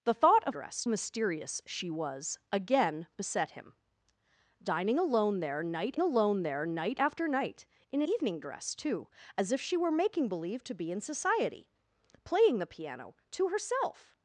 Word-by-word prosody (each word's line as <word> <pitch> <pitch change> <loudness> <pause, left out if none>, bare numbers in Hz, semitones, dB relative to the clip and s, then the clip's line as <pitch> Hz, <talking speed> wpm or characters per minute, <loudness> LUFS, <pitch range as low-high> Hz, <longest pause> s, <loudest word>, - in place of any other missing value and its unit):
The 235 -1 +3
thought 335 - +8
of - - -1
dress - - -6
mysterious 215 -5 -1
she 180 -3 -4
was 150 -2 -4
again 195 - +2
beset 200 - -2
him. - - -17 0.9
Dining 215 - +1
alone 220 - +3
there 150 -2 -2
night 170 +10 -3
alone 220 - +4
there 150 -1 -2
night 170 +10 -2
after 300 +4 +2
night, 270 -2 -1 0.3
in 285 +2 +1
evening 400 +10 0
dress, - - -6
too, 305 - -4 0.3
as 195 +4 +1
if 265 - +2
she 360 - -1
were 340 -1 +2
making 335 - +2
believe 185 +8 -5
to 250 - -7
be 170 -3 -6
in 195 +4 -4
society! 395 - 0 0.6
Playing 425 +6 +5
the - - -6
piano, - - -11 0.2
to 375 0 +1
herself! 425 +5 -2
230 Hz, 160 wpm, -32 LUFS, -, 0.9 s, thought